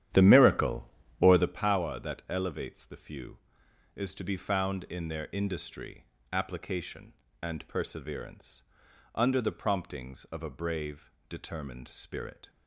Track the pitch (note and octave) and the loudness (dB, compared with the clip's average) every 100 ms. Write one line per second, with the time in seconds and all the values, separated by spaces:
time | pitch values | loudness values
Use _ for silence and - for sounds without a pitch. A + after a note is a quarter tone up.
0 | _ F#2+ F#2+ C3 A#2+ - C2+ A#1 - _ | _ 8 10 10 10 6 -2 -4 -10 _
1 | - _ F#2 F2+ E2+ - G#2 G2 E2 B1 | -20 _ 6 8 4 0 0 0 -2 -6
2 | D2+ C#2+ - F#2 F#2+ D2+ C2 - - D2+ | -6 -8 -6 -4 -4 -6 -10 -10 -16 -16
3 | - D2 A1+ A1 _ _ _ _ _ - | -12 -10 -10 -16 _ _ _ _ _ -8
4 | G2 - F#2+ F#2+ - G2 F#2+ F#2+ F2+ F2 | -6 -4 -4 -4 -2 0 0 -4 -6 -6
5 | E2 D#2 D2+ G2 G2+ F2 - - A1+ G#1 | -4 -6 -6 -4 -2 -4 -8 -10 -12 -14
6 | - _ _ F#2 - F2 - F#2 - - | -20 _ _ -4 -4 -8 -4 -4 -4 -14
7 | G2+ _ _ _ E2+ D#2+ - F#2+ E2+ E2 | -18 _ _ _ -6 -6 -4 -4 -4 -6
8 | C#2+ C#2 A1 - - - _ _ - - | -6 -8 -8 -14 -16 -16 _ _ -20 -20
9 | _ - B2 B2+ A2 F2 A2 G2 - C2+ | _ 0 2 2 0 -2 0 0 -2 -10
10 | B1+ C2 - E2 D#2 C2+ E2+ D#2+ D2+ D2 | -10 -14 -10 -8 -8 -4 -2 -2 -4 -10
11 | - _ _ E2 - D#2+ C#2+ B1 - - | -20 _ _ -10 -8 -8 -8 -10 -12 -12
12 | - C2+ A1+ - - _ | -8 -8 -8 -12 -20 _